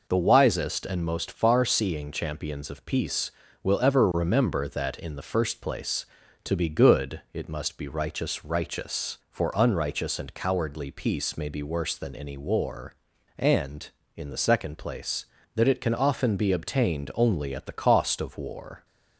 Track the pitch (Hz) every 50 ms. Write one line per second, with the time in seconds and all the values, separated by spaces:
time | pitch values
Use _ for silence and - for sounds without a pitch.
0 | _ _ 92 92 85 98 117 135 139 120 87 87 76 - - - - - 95 87
1 | 85 82 82 85 - - - - - 113 120 127 123 - - - 110 95 82 76
2 | 73 73 71 - - 76 76 71 - 76 73 71 73 - - - _ - - 131
3 | 98 73 - - - - _ _ _ _ _ _ _ 92 98 92 120 139 131 135
4 | 113 95 85 85 85 85 107 135 131 87 71 71 71 69 - 71 69 67 65 -
5 | - 82 73 69 - - - 113 117 - - _ - - 58 55 - - - -
6 | - _ - _ _ - _ _ _ - 104 85 87 80 76 76 123 131 95 69
7 | 67 67 71 73 - _ - 80 76 - 78 76 76 - - - 76 69 76 78
8 | 76 78 - - 85 78 - - - 76 80 87 85 - - - - - - -
9 | - - - - _ _ _ - 85 80 - 101 117 123 101 85 78 73 - -
10 | 82 78 - - 71 67 - - - 92 95 90 80 76 71 78 71 69 - -
11 | - 117 87 71 - - - - 76 76 76 76 73 73 82 85 80 - - -
12 | - 69 67 - 73 71 71 67 69 80 107 104 78 65 - - - - _ _
13 | _ _ _ _ _ _ _ - - 147 147 95 71 69 71 73 - - _ _
14 | _ _ _ - 76 71 69 67 - - 117 - - 76 76 - - 82 67 64
15 | - - - - - _ _ _ _ _ _ 110 117 131 127 - - 117 117 -
16 | 131 143 131 - - 120 104 90 107 98 92 85 80 - - 135 123 95 80 71
17 | 69 - - - 120 120 98 76 71 69 67 64 - - - - - 123 117 85
18 | 78 - - - - 69 - - 71 64 53 - - - - - _ _ _ _
19 | _ _ _